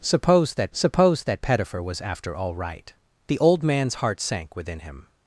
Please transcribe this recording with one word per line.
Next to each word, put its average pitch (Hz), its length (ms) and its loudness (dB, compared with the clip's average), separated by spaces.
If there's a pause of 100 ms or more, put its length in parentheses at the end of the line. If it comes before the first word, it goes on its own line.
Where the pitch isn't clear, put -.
Suppose 175 520 4
that 101 200 -4
suppose 180 500 2
that 104 180 -4
Pettifer 101 400 -2
was 87 180 -6
after 87 360 -8
all 90 180 -4
right! 87 400 -10 (320)
The 143 140 -2
old 160 240 4
man's 139 320 0
heart 110 260 -2
sank 85 340 -6
within 82 260 -8
him. 69 280 -16 (180)